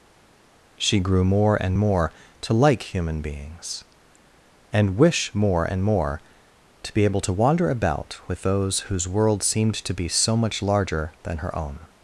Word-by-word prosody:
She 105 - +2
grew 95 0 +2
more 105 +2 +3
and 95 0 -1
more 95 -6 +1 0.3
to - - -2
like 125 0 +4
human 80 -4 -5
beings 75 +2 -9 0.9
and 100 -3 +1
wish 165 0 +4
more 100 -5 +1
and 95 +2 -3
more 90 -9 0 0.6
to - - -9
be 105 -1 +3
able 100 -1 0
to 95 - -2
wander 145 - +3
about 115 -8 -3
with 90 -1 -7
those 95 0 0
whose 95 -3 -3
world 105 +1 +1
seemed 110 +2 +2
to 100 - -4
be 90 -3 -5
so 115 0 +3
much 110 -3 -1
larger 95 -6 -1
than - - -7
her - - -7
own. 75 -3 -8
95 Hz, 165 wpm, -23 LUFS, 90-105 Hz, 0.9 s, like